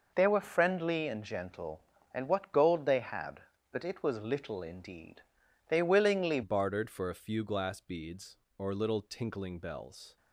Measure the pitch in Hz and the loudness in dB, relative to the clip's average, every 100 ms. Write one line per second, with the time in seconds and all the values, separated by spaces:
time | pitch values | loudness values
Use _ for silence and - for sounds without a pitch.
0 | _ - 196 208 - - 175 185 165 165 | _ 2 4 4 2 2 4 2 0 0
1 | 151 113 107 101 90 - 82 78 _ _ | -2 -4 -4 -6 -6 -8 -8 -8 _ _
2 | _ 127 131 196 - 147 160 170 143 131 | _ -8 0 -2 2 6 6 4 2 2
3 | 117 101 73 71 - _ _ 123 170 - | 0 -6 -8 -12 -20 _ _ -6 -6 -2
4 | 156 113 107 139 - 101 82 90 95 87 | -2 -2 -2 -4 -4 -8 -8 -12 -12 -14
5 | - - _ _ _ _ _ 160 170 196 | -16 -20 _ _ _ _ _ 2 6 6
6 | 208 196 175 147 95 104 98 101 113 - | 6 2 2 0 2 2 2 0 -2 -4
7 | 90 87 - 110 107 101 95 92 - 87 | -6 -6 -4 -4 0 -2 -2 -6 -8 -8
8 | 80 92 - - _ - 98 98 110 110 | -8 -12 -14 -20 _ -6 -4 0 0 0
9 | - - 117 101 95 87 87 73 64 - | -4 -6 -4 -4 -6 -6 -8 -8 -12 -16
10 | - _ _ | -20 _ _